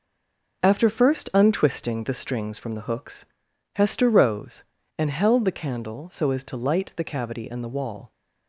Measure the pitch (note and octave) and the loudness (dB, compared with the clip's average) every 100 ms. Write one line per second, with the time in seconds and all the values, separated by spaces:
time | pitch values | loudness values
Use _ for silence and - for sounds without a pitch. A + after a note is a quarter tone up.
0 | _ _ _ _ _ _ F#3 G3+ A3 - | _ _ _ _ _ _ 2 4 2 4
1 | B3 D#4 - G3 G#3 G#3+ C#3 - - A2+ | 2 2 0 4 4 4 0 2 -4 -4
2 | A2 B2+ - A#2+ G#2+ G#2+ A#2 G#2+ G#2+ A#2 | -4 -6 -4 -4 -4 -6 -8 -6 -4 -6
3 | - - - _ _ _ _ - G3+ - | -6 -20 -20 _ _ _ _ 0 0 2
4 | B3 G#3+ B2 G#2 - - _ _ _ - | 4 6 4 0 -8 -18 _ _ _ -4
5 | D#3 C#3 G#3 B3 G3+ - D3 B2 A2 A2+ | -4 0 2 2 0 -4 -6 -4 -6 -10
6 | F3 - C#3+ C3 - B2 B2+ E3+ F#3 - | -12 -4 -2 -2 -6 -4 -2 -2 -4 -8
7 | - C#3+ A#2 A2+ A2 B2 A#2+ C3+ B2+ G#2 | -6 -6 -6 -6 -8 -8 -6 -6 -6 -8
8 | A#2+ _ _ _ | -16 _ _ _